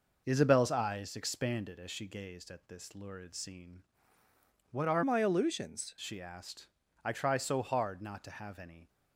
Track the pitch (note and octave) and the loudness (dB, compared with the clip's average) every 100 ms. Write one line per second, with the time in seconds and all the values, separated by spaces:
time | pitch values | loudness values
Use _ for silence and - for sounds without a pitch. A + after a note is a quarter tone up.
0 | _ _ - C3 C#3+ B2+ A#2+ C3 G#2+ G2+ | _ _ -2 4 8 8 8 2 0 -2
1 | G2 G#2+ - - B2 A#2+ F#2 F2 F2+ - | -6 -6 -6 -2 -2 -2 -4 -10 -10 -8
2 | G2+ G2+ F#2+ F2+ - F2 _ F2+ - G2 | -8 -8 -8 -12 -14 -16 _ -16 -14 -12
3 | G2+ F#2+ F2+ - - F#2 F2 F2+ _ _ | -10 -10 -12 -10 -10 -12 -14 -18 _ _
4 | _ _ _ _ _ _ _ B2 D#3+ E3 | _ _ _ _ _ _ _ -2 4 4
5 | C4+ A#3 G#3+ F3 D#4 - E2+ - - - | 6 6 6 6 4 0 -8 -8 -10 -10
6 | - G#2 F2 F2+ - - - _ _ _ | -10 -8 -8 -10 -14 -16 -20 _ _ _
7 | A2+ A2+ C#3 C3 - C3+ A#2 B2+ G#2+ F#2 | -4 0 2 2 2 0 2 2 2 -4
8 | G#2 G2+ - - G#2 G2 E2+ E2 E2 _ | -8 -10 -12 -12 -12 -10 -14 -16 -20 _
9 | _ | _